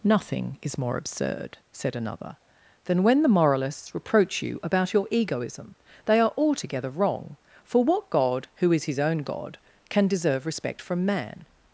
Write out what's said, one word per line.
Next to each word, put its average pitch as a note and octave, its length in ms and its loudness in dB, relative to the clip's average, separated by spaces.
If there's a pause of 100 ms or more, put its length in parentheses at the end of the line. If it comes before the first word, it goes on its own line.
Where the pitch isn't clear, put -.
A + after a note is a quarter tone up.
"Nothing C3+ 600 0
is C#3 160 -6
more B2 180 -2
absurd," - 640 -6 (120)
said - 240 -6
another, - 420 -8 (480)
"than F3+ 180 2
when B3+ 180 4
the D#4 80 4
moralists C#3+ 640 2
reproach - 480 2
you A#2+ 220 -6
about F#3 300 0
your G3 180 2
egoism. C#3 640 -4 (300)
They A3 140 4
are A3+ 180 2
altogether F#3 520 -2
wrong; D3 480 -2 (260)
for A#3+ 200 2
what E4+ 260 0
god, C3 460 2
who F3 160 2
is D#3+ 140 2
his C3+ 120 -2
own D#3 220 0
god, - 400 -10 (300)
can G3+ 180 4
deserve D#3+ 380 0
respect - 360 -6
from F3+ 240 -4
man? F3+ 420 -4 (280)